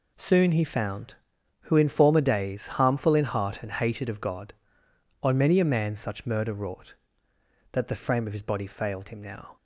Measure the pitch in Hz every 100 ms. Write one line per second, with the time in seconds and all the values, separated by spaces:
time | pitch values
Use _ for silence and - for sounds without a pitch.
0 | _ _ - 180 185 160 160 - 104 101
1 | 110 - _ _ _ _ - 156 151 -
2 | 151 156 135 107 98 98 - - 131 139
3 | 160 151 143 120 101 - 107 - 117 113
4 | 117 101 101 92 101 - _ _ _ _
5 | _ _ 135 131 139 185 165 120 107 104
6 | - - 113 110 110 101 98 92 - -
7 | _ _ _ _ _ _ _ 127 120 -
8 | - 120 110 104 - 101 98 - 107 95
9 | 98 107 101 98 - -